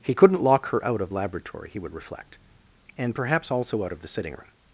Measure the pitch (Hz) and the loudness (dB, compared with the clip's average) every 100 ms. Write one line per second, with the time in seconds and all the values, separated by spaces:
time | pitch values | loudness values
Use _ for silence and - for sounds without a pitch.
0 | - 127 196 185 135 135 - 120 120 110 | -2 8 8 8 4 4 4 -2 0 -2
1 | 95 98 98 87 - 76 78 107 82 80 | -2 -4 -4 -6 -10 -14 -10 -10 -8 -10
2 | - - - - - - - _ - - | -12 -16 -16 -20 -20 -20 -20 _ -20 -6
3 | 123 117 127 156 - 123 120 110 90 82 | -4 -2 0 0 0 -2 0 -2 -2 -6
4 | - - 82 67 - _ _ | -8 -6 -6 -10 -18 _ _